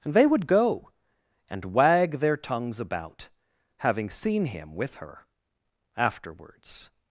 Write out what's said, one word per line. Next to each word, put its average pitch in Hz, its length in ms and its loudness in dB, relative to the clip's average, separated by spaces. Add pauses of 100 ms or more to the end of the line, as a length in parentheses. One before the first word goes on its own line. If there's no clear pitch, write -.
And 151 100 -6
they 226 120 8
would 277 220 2
go 196 440 2 (580)
and 95 160 -8
wag 147 540 4
their 151 180 2
tongues 120 420 -6
about 87 500 -8 (480)
having 107 340 0
seen 214 340 -2
him 80 300 -10
with 117 200 -6
her, 71 300 -16 (720)
afterwards. - 960 -6 (180)